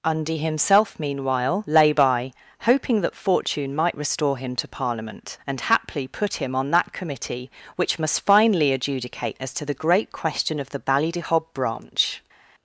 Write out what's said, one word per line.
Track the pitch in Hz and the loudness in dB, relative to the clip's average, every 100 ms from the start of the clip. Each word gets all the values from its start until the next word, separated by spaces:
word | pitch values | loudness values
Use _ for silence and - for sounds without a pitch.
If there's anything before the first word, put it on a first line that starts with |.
Undy | 160 160 156 160 | 0 -2 -2 -2
himself | 156 156 - 196 214 - | -2 -2 4 4 4 -4
meanwhile | 147 139 135 127 127 185 208 | -4 -2 -2 0 0 -2 2
lay | 156 156 | 6 6
by, | 147 135 123 131 - - _ | 6 4 4 -4 -12 -20 _
hoping | - 269 - 220 | 2 2 2 0
that | 175 | 0
fortune | - - 180 - - 139 | -2 0 2 0 -4 -4
might | 143 170 | 0 -2
restore | - 143 - 147 131 | -2 -6 0 0 0
him | 127 | -4
to | 123 - | -6 -8
Parliament, | - 127 117 110 101 - - | -4 -2 -2 -6 -10 -14 -12
and | - 135 - | -8 -6 0
haply | 120 - 151 131 | 0 0 -8 -8
put | - 208 - | -4 -4 -2
him | 131 | -4
on | 131 135 | -2 2
that | 170 - | 0 0
committee | - 175 135 - 127 127 - - | -8 -8 -8 -6 -8 -8 -16 -14
which | - 175 - | -4 -4 -2
must | 156 - | -2 -2
finally | - 202 226 185 143 | 4 6 6 4 2
adjudicate | 135 143 135 120 - 117 - | 2 -2 -4 -6 -6 -6 -4
as | 131 | -8
to | - | -6
the | 143 143 | -6 -2
great | 156 185 220 | 2 2 0
question | - 160 - - 151 | -4 -4 -2 -4 -4
of | 139 | -6
the | 131 | -6
Ballydehob | - 135 160 170 - 165 156 | 0 0 0 -4 0 0 0
branch. | - 123 110 - - - - _ _ _ _ | -4 -2 -2 -6 -2 -2 -4 _ _ _ _